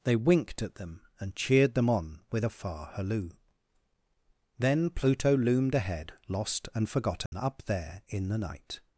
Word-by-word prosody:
They 120 -2 +4
winked 150 +3 +3
at 110 - -6
them 85 -4 -13
and 95 -1 -8
cheered 135 -1 +5
them 120 -2 +4
on 85 -9 -1
with 115 0 0
a - - +2
far 80 -9 -10
halloo. 100 -2 -3 1.3
Then 145 +7 +3
Pluto 140 -1 +3
loomed 130 +2 +3
ahead, 90 - -2
lost 95 +3 -2
and 110 -1 0
forgotten 110 -9 -3
up 135 0 -4
there 95 -1 -5
in 95 -2 -4
the 110 +2 -1
night. 100 -7 -8
110 Hz, 160 wpm, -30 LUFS, 95-130 Hz, 1.3 s, cheered